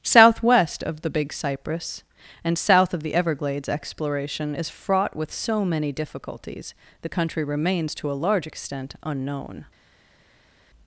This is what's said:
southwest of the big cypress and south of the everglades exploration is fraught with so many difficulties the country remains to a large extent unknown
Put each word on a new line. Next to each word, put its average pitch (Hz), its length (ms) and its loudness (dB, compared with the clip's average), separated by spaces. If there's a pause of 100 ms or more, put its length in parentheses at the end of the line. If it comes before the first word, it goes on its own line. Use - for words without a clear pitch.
southwest 226 800 6
of 156 180 -4
the 160 80 -4
big 147 220 -2
cypress - 720 -6 (400)
and 165 140 0
south 185 360 6
of 160 100 -4
the 156 100 -4
everglades 147 560 0
exploration 147 840 -4
is 156 160 -4
fraught - 460 0
with 151 180 -4
so 214 320 -2
many 156 260 0
difficulties - 840 -8 (280)
the 170 80 -8
country 165 340 -2
remains 156 520 0
to 147 160 -4
a - 20 -2
large 165 340 0
extent - 560 -10
unknown 139 640 -6 (1200)